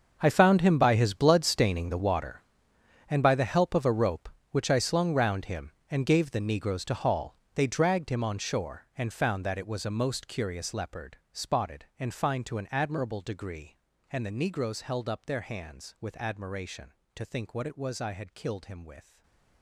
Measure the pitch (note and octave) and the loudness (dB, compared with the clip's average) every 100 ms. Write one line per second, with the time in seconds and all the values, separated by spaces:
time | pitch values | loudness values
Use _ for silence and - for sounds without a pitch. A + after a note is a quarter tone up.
0 | _ _ D#3 - F#3 F#3+ F#3 D#3 A#2+ A2+ | _ _ 2 8 8 8 6 6 6 6
1 | A2+ F#2+ C#3+ E3+ - - A2+ F2 E2+ F2 | 2 4 6 6 4 2 2 2 -2 0
2 | G2 F2 C2+ - _ _ _ _ _ _ | 0 0 -4 -14 _ _ _ _ _ _
3 | _ D3 C3+ C3+ A#2+ F3 F3+ E3+ C3 A2 | _ 4 4 4 2 2 4 2 2 2
4 | G#2+ E2 - - _ C#3 - C3 - E3+ | 2 0 -12 -20 _ -2 2 2 2 0
5 | F3 C#3+ A#2 G2 - E2+ C#2+ _ _ C#3+ | 2 2 2 0 -4 -8 -10 _ _ -2
6 | B2+ D#3+ D#3 G#2+ G#2 G#2+ G#2+ F#2 - B2 | 4 4 4 -2 0 0 -2 -4 -4 0
7 | C3 F2 - _ _ - C3+ - E3 F#3+ | 0 0 -4 _ _ -2 -2 2 2 2
8 | D3+ A#2+ A2+ G2 - B2 D#2 C2 _ - | 0 -2 -2 -4 -4 -4 -4 -12 _ -6
9 | A#2 - C3+ F#2+ F#2+ F#2+ F#2+ G#2+ G#2+ G#2+ | -6 0 0 0 -2 -4 -6 -6 -4 -2
10 | C3 - - - G2+ F2 - A2 E2+ F2+ | -2 -4 -8 -6 -4 -6 -6 -6 -8 -10
11 | C2+ - _ - - C3 F#2 C#2+ - _ | -14 -20 _ -14 -2 0 0 -8 -20 _
12 | B2+ - D3 C3+ A#2 A2+ G2 C3+ D3 D3+ | -8 -2 -2 -2 -4 -6 -4 -2 -2 -2
13 | A#2+ G#2+ A#2 G2 G2+ D#2+ D2 _ _ _ | -4 -6 -8 -8 -8 -10 -14 _ _ _
14 | _ C3+ G#2 G#2+ F#3 F3 A#2 A2 - B2+ | _ -6 -4 -4 -4 -2 -4 -6 -6 -6
15 | A2+ G#2+ - C3+ - G#2+ E2 C2+ - _ | -4 -8 -6 -6 -6 -10 -10 -16 -20 _
16 | A2 - A2+ G#2 F#2+ G2 F2+ - C2 _ | -12 -6 -6 -6 -8 -8 -8 -12 -16 _
17 | _ - A2+ C3 G#2+ A#2 C3+ C#3+ C3+ A#2 | _ -14 -8 -8 -6 -8 -8 -6 -8 -6
18 | A2+ F#2+ G2+ - C#3 G2+ - F2+ D#2+ C#2+ | -8 -8 -12 -10 -8 -8 -10 -14 -14 -18
19 | _ _ _ _ _ _ | _ _ _ _ _ _